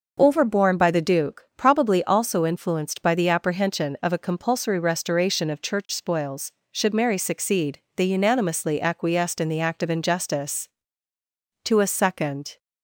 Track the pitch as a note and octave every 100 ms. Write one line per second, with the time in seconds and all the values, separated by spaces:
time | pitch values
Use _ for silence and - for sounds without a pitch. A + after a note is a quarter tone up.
0 | _ - C#4 D4+ B3 G3+ G3 F3+ F3 E3+
1 | D#3+ F3 C#3+ - _ - C4 C#4+ A#3 F#3
2 | - G3+ A#3 F#3 D#3+ F3 - D#3+ D3+ -
3 | F3 E3+ F3 E3+ - F3+ G3 - D3 C#3
4 | F3 F3 - F3 - B3 - F#3 E3+ E3
5 | - E3+ F#3 - D#3 D3 - G3+ - -
6 | - E3 C#3+ C#3 - _ _ - G#3+ G#3+
7 | A#3+ F#3+ - E3 - G3 D3 - _ -
8 | F#3 F#3+ G3+ B3+ F3+ D#3+ E3 D3 E3 E3+
9 | E3+ E3+ F3 - D#3+ D#3+ E3 E3 E3+ E3
10 | E3 F3+ - D3 C#3 - - _ _ _
11 | _ _ _ _ _ _ - G#3+ G3+ -
12 | F#3+ - D3+ C#3 D3 - _ _